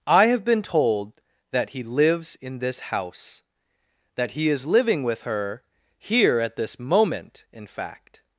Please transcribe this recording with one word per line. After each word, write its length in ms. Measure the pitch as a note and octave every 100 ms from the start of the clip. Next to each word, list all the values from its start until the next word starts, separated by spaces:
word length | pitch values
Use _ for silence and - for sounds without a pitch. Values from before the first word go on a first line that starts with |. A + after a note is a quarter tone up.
| -
I 200 | F3 A3+
have 160 | A#3+
been 200 | G3 A3
told 580 | - D#3+ B2 G#2 G#2 _ _ _ _
that 200 | B2+ G#2+
he 120 | C3+
lives 520 | A2+ B2+ D#3 E3+ D#3+ -
in 160 | C3 C3
this 220 | B2+ B2+ -
house 520 | G#2+ F#2 - - - _ _ _ _ _ _ _
that 160 | - B2
he 180 | D3+ D#3
is 160 | C#3+
living 380 | C3+ G#3+ A3+ E3+
with 180 | B2+ A2+
her 420 | B2 G#2+ G2+ A2+ _ _ _ _
here 440 | - B3 F#3 A#2+
at 160 | A2+ -
this 240 | A2 -
moment, 640 | B2 F#3 G#3+ G#2 F2 - _
in 140 | A2+ G#2
fact. 560 | - F2+ E2+ _ - _